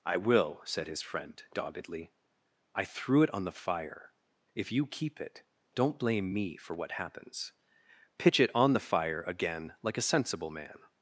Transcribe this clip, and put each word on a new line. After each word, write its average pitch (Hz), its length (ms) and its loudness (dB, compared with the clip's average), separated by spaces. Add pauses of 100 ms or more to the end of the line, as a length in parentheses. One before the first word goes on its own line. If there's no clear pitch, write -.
"I 90 120 0
will," 95 480 4
said - 220 -6
his 78 140 -8
friend, 76 420 -8 (100)
doggedly. 82 580 -8 (640)
"I 98 120 -2
threw - 380 2
it 151 100 2
on 98 100 -4
the 90 80 -4
fire. - 640 -6 (420)
If - 160 -6
you 131 160 0
keep - 340 -6
it, - 220 -12 (320)
don't 135 240 2
blame 104 340 0
me 101 240 -2
for - 180 -10
what 82 180 -6
happens. - 600 -10 (680)
Pitch - 220 6
it 123 140 6
on 135 200 6
the - 60 4
fire 82 480 0
again 82 560 -4
like 110 160 -2
a 120 40 -2
sensible 87 480 0
man." 78 300 -12 (220)